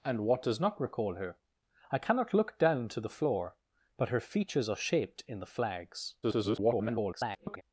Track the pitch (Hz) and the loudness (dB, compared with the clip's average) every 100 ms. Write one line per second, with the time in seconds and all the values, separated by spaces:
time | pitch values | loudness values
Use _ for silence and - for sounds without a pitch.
0 | 139 117 107 127 127 110 190 - 135 - | -2 -2 2 2 2 2 0 0 -4 -2
1 | 104 87 92 - _ _ _ _ - 139 | -2 -2 -6 -8 _ _ _ _ -4 -4
2 | - 247 240 208 214 - 160 139 117 - | 0 0 4 2 2 2 4 4 -2 -4
3 | 107 - 151 101 87 - _ _ _ - | -6 -2 0 0 -2 -10 _ _ _ -4
4 | 123 120 - 208 196 143 107 101 - 165 | 0 0 0 -2 0 0 0 -2 0 0
5 | 107 - - 101 92 - 113 90 87 - | 0 -8 -12 -10 -8 -2 -2 -2 -10 -12
6 | - - 117 110 101 104 107 120 107 117 | -12 -2 0 2 2 4 4 4 0 0
7 | 101 - 117 98 - - _ | -2 -2 -4 -4 -10 -12 _